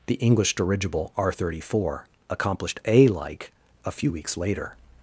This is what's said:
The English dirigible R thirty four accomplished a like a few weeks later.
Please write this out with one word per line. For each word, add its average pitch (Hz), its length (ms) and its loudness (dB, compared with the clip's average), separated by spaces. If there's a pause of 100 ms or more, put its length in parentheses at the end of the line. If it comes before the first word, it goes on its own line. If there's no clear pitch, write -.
The 120 80 0
English 117 400 2
dirigible 92 600 -2
R 95 160 0
thirty 85 460 -4
four 80 320 -2 (220)
accomplished 92 560 -4
a 123 240 8
like 76 420 -6 (340)
a 92 60 -4
few - 220 -2
weeks 78 240 -8
later. 90 400 -4 (260)